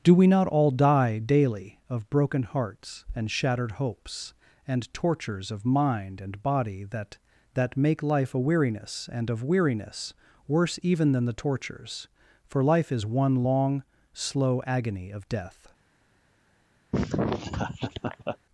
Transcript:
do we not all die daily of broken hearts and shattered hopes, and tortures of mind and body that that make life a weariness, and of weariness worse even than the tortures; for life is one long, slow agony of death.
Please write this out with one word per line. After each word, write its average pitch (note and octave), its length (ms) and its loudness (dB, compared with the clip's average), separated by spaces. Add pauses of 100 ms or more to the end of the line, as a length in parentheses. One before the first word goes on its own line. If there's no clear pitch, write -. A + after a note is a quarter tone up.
do F3 120 10
we F#3+ 100 8
not F#3+ 220 6
all D3+ 240 4
die C3 480 4
daily A2+ 580 2 (100)
of A#2 220 -6
broken C#3+ 320 0
hearts - 640 -6 (100)
and A2+ 140 -4
shattered B2 440 -2
hopes, - 600 -8 (340)
and B2+ 280 -2
tortures A2+ 560 -4
of G#2 120 -8
mind A#2 560 0
and G2 220 -10
body A2+ 420 -2
that G2+ 340 -10 (360)
that B2+ 240 0
make D3+ 240 2
life D3 320 0
a C3 60 -2
weariness, B2+ 760 -2
and A#2 160 -2
of A#2 140 -4
weariness C3 720 -2 (320)
worse E3 360 0
even E3 280 2
than B2 140 2
the A#2+ 80 -2
tortures; - 760 -8 (400)
for C#3 160 0
life D#3 300 2
is A2 120 -2
one B2+ 380 2
long, C3+ 400 0 (320)
slow C3 540 -2
agony A2+ 420 -4
of G2+ 200 -12
death. - 380 -8 (2750)